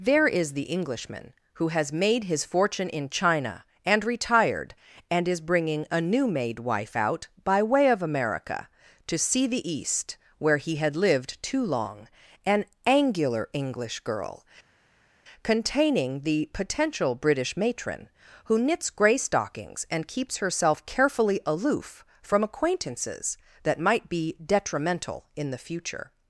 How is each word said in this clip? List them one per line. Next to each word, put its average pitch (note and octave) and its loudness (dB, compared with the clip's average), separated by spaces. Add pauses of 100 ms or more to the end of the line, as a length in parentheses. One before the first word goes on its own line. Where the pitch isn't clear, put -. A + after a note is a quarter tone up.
There D4 6
is D#3+ 0
the C#3 -4
Englishman C#3 -6 (180)
who E3 -2
has D#3 0
made G#3+ 2
his E3 -2
fortune F#3+ 0
in C#3+ -6
China D3 0 (200)
and G#3 2
retired, G#3+ 2 (380)
and F3 2
is F3+ 0
bringing D#3+ 0
a E3+ 0
new A#3 2
made B2 -2
wife A2+ -4
out, A#2 -2 (160)
by G3 4
way C4+ 4
of A3+ 4
America, C3 -2 (380)
to E3 -4
see - 0
the A#3+ -4
East, - -6 (220)
where D3+ 4
he D#3 -4
had D3 0
lived D#3 2
too C4+ -2
long, A2 -2 (400)
an G3+ 2 (220)
angular F3+ 2
English B2 -6
girl, - -6 (1000)
containing A3 2
the D3+ 0
potential G3+ -2
British C3 0
matron, F#3 -4 (360)
who A3 2
knits D4 0
gray G#3+ 4
stockings G#2 -4
and D#3+ -4
keeps - -6
herself E3+ 2
carefully A#3 2
aloof F3+ -2 (200)
from G#3 2
acquaintances G#3+ -4 (240)
that D3+ 0
might F3+ 0
be D#3+ -2
detrimental E3 -2 (100)
in C#3+ -4
the B2 -8
future. - -10 (180)